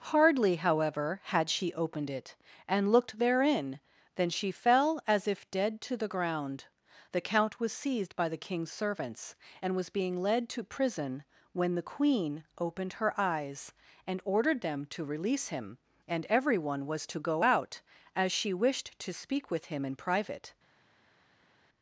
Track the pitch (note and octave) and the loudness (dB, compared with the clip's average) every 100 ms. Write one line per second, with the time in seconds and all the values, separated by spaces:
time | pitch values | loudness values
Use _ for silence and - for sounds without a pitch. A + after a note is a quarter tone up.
0 | - D4+ D#4 C4+ G#3 E3+ F3 D#3 D#3 D3+ | 2 6 6 6 4 4 4 4 2 0
1 | D3 F#3+ - F3 D#3+ - F3 - D#3+ D3+ | -2 -4 0 0 2 -2 -2 -2 -2 -2
2 | C#3+ C3+ - - _ - - G3 G3 A#3 | -4 -6 -10 -20 _ -20 -2 0 6 6
3 | A#3+ G#3+ A#3+ B3+ C#4 B3 C#3 C3+ _ _ | 4 -2 2 4 4 2 -2 -8 _ _
4 | _ - F3 - G3 F3+ A#3+ B3 D4+ D#4+ | _ -2 0 0 -4 0 4 6 4 0
5 | - G#3 G#3 G3 - F#3+ G#3 A3 - A#3+ | 0 2 2 -4 -4 -2 -2 -2 -6 -4
6 | G#3 F#3 F3 D#3 C#3 C#3 - _ _ - | -4 -2 -2 -2 -4 -8 -12 _ _ -20
7 | - F3+ - G#3+ G#3+ - A3+ - C#4+ B3 | -6 -4 0 2 2 -2 -6 -4 -2 -2
8 | F#3 - E3+ D#3 - F3 E3 - G#3 G3 | -2 -2 -2 -2 -6 -6 -6 -4 -4 -4
9 | B2+ A2 - - - - F#3 F#3 F3+ G3+ | -6 -8 -16 -18 -20 -6 -2 -2 -2 -2
10 | F#3 F3+ F#3+ A#3 A#3 - G3+ - C4 F#3 | -2 -2 0 0 -2 -8 -8 -2 -2 0
11 | C#3 C3 - _ _ F3+ E3+ F3 - - | -4 -6 -12 _ _ -2 0 0 -4 0
12 | D4 B3+ D#3 D3 - - E3+ F3 F#3 - | 2 4 0 -4 -12 -6 -6 -4 -6 0
13 | G#3+ G#3 F#3+ D#3+ C#3+ C#3 - _ _ - | 0 2 0 0 -4 -10 -14 _ _ -14
14 | - F#3 - G3+ C4+ C#4 F3 C#3+ C#3+ - | -8 -6 0 2 2 0 -2 -4 -6 -6
15 | D3 D3+ F#3+ C4+ - C#3+ G2+ A#2 _ _ | -4 -2 0 -2 -2 -6 -6 -12 _ _
16 | - E3+ - A3+ C#4 G#3 D3 C#3 C#3 D#3 | -4 -4 2 2 4 0 0 -4 -2 -4
17 | - D#3+ E3 D#3+ A3+ G#3 A#2+ - _ - | -4 -4 -2 2 4 4 0 -12 _ -20
18 | _ - F#3 - G#3 F3+ A#3+ C4 - _ | _ -2 0 0 -2 0 0 0 -10 _
19 | - E3+ - F3+ - E3 - D3 C3+ C3+ | -10 -10 -4 -6 -2 -6 -4 -6 -4 -4
20 | - F#3 G#3 - - _ _ _ _ _ | -2 -2 -2 -10 -14 _ _ _ _ _
21 | _ _ _ _ _ _ _ _ | _ _ _ _ _ _ _ _